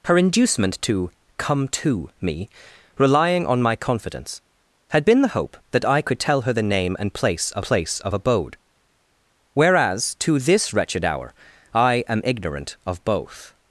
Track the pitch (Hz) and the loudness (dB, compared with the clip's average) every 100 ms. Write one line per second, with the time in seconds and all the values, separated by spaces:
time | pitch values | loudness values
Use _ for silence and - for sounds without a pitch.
0 | - 175 185 214 247 - 95 - - 101 | 4 4 4 4 2 2 0 -2 -2 -2
1 | 90 _ _ - - 143 135 - 160 107 | -2 _ _ -10 -2 -2 -2 -2 -2 -2
2 | 67 _ 90 76 101 - - - _ - | -4 _ -6 -6 -10 -16 -20 -20 _ 0
3 | 135 147 170 175 170 123 117 113 - 117 | 2 4 2 0 0 0 0 -2 -2 -4
4 | - 62 62 - _ _ _ _ _ 156 | -4 -10 -12 -16 _ _ _ _ _ 2
5 | 151 247 269 110 73 - _ 127 110 139 | 4 4 4 0 -4 -10 _ -2 2 0
6 | - 127 - 139 123 113 107 98 90 95 | 0 -2 0 0 0 0 2 0 0 -2
7 | 104 - 117 85 - - - 110 80 - | -4 -2 -2 -2 -6 -6 -2 -2 -2 -6
8 | 98 98 127 113 78 - _ _ _ _ | -4 -2 0 0 -2 -12 _ _ _ _
9 | _ _ _ _ _ 139 165 185 113 98 | _ _ _ _ _ 2 4 4 2 -2
10 | - - - 143 127 202 - 104 87 92 | -6 -4 0 0 2 2 2 -2 0 -2
11 | 85 71 64 _ - _ _ 113 123 120 | -2 -4 -8 _ -20 _ _ 2 2 2
12 | 117 110 123 123 87 71 71 - - 90 | 0 -2 0 -2 -4 -6 -10 -10 -8 -4
13 | - 98 - - - _ _ | -2 -2 -4 -16 -20 _ _